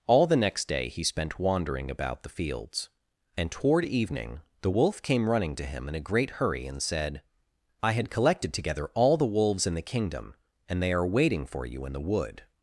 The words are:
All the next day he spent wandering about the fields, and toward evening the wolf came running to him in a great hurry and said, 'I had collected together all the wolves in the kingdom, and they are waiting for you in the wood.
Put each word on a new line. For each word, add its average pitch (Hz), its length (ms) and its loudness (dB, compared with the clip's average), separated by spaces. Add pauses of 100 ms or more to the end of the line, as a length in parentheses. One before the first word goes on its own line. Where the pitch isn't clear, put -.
All 139 200 8
the 165 80 4
next 107 320 2
day 65 220 -2
he 80 140 -6
spent - 360 -4
wandering 80 500 0
about 67 340 -4
the 71 60 -14
fields, 65 600 -6 (480)
and 85 140 -2
toward 160 340 2
evening 71 560 -2 (200)
the 95 100 2
wolf 127 340 2
came 117 260 2
running 95 280 0
to 67 80 -6
him 65 220 -8
in 73 80 -6
a 80 60 -4
great 98 300 0
hurry 65 360 -2
and 69 140 -8
said, 76 400 -4 (600)
'I 110 100 2
had 113 180 -2
collected 127 420 2
together 73 420 -4
all 131 220 6
the 147 80 2
wolves 104 420 2
in 87 80 0
the 82 60 -2
kingdom, 71 540 -4 (320)
and 90 160 0
they 90 100 2
are 90 140 2
waiting 104 400 0
for 65 180 -8
you 64 200 -8
in 67 80 -8
the 69 80 -6
wood. 82 420 -2 (200)